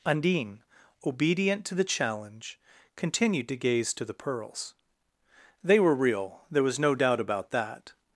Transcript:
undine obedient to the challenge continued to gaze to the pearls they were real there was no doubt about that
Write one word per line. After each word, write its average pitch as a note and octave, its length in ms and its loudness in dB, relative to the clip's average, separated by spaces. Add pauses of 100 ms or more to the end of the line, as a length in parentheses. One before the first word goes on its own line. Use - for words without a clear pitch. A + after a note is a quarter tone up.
undine D3 540 0 (460)
obedient F3+ 600 0
to F#3 100 -8
the F#3+ 80 2
challenge A2 760 -4 (360)
continued F3 540 0
to C3+ 60 -2
gaze B2 380 0
to - 120 -6
the G#2+ 80 -10
pearls - 600 -10 (880)
they G3 160 6
were E3+ 160 6
real A2 540 0
there D3 140 2
was C3+ 160 0
no D3 160 4
doubt B2 240 2
about G2+ 320 -4
that A#2+ 420 -6 (220)